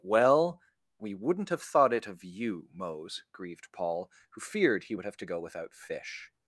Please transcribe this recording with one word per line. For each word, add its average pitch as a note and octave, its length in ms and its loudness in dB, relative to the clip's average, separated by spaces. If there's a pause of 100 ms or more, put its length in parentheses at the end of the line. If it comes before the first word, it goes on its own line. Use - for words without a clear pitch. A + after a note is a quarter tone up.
"Well! C3+ 560 6 (400)
we G#2+ 140 -8
wouldn't E3 360 -2
have E3+ 120 -4
thought C3+ 320 6
it A2+ 140 -2
of F#2 160 -14
you, F#2+ 480 -6
Mose," E2 600 -10
grieved F2 400 -14
Paul, F2 400 -4 (200)
who - 100 -16
feared C#3+ 440 2
he A2+ 100 -6
would F#2 120 -6
have G2+ 120 -10
to - 80 -12
go F2 140 -6
without E2+ 340 -10
fish. - 580 -12 (160)